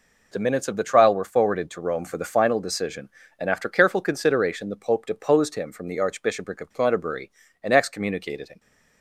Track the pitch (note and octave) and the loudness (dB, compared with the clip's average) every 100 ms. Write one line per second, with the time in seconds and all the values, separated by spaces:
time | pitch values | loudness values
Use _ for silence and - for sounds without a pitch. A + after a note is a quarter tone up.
0 | _ _ _ G2+ A#2 C3+ - G#2 G#2 B2 | _ _ _ -4 -2 -2 -4 -6 4 6
1 | A2 G2 F#2+ B2 G#2+ F#2 E2 - E2+ E2+ | 8 4 0 2 2 0 -6 -6 -4 -4
2 | F2 F2 E2+ A2+ A2+ A2 F#2 - F2 D2 | -6 -8 -2 2 2 0 -4 -6 -6 -8
3 | C#2 _ - _ F2+ F#2 - - F3+ F#3+ | -16 _ -20 _ -4 -2 -2 2 2 2
4 | - C#3+ D#3 C3+ F#2 - G2+ G2+ - A2+ | -4 0 0 2 0 -2 -10 -8 -2 -2
5 | - G#2+ - D3+ D3+ G#2+ D#2 - F2 F2 | -2 -6 2 2 2 -4 -10 -10 -8 -2
6 | F#2+ - A2 - F#2+ F2+ E2 - B2 A2+ | -4 -2 -4 -4 -10 -12 -12 -2 0 0
7 | E2 C#2 C2+ _ _ _ G2+ C3+ - A2 | -2 -8 -10 _ _ _ 2 2 2 -6
8 | G2+ F#2 F2 E2+ C#2 - _ _ _ _ | -4 -4 -6 -10 -12 -18 _ _ _ _